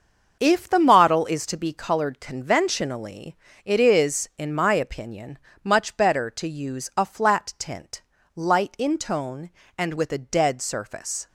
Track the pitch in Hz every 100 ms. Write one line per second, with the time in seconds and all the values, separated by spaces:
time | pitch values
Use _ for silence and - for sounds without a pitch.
0 | _ _ _ _ 277 349 - 370 294 202
1 | 165 160 160 156 - 160 165 156 - 160
2 | 147 131 - 131 131 254 381 - 143 120
3 | 107 98 - - _ - - 208 240 190
4 | 147 143 - - 151 151 185 196 127 -
5 | 117 104 120 139 _ _ 196 214 - -
6 | 202 143 117 - 165 147 139 131 - -
7 | 196 - 220 202 - - - 98 - -
8 | _ _ _ - 170 180 202 - 269 320
9 | - 160 131 131 175 _ _ - 170 156
10 | 156 143 127 170 151 127 - 120 104 -
11 | - - -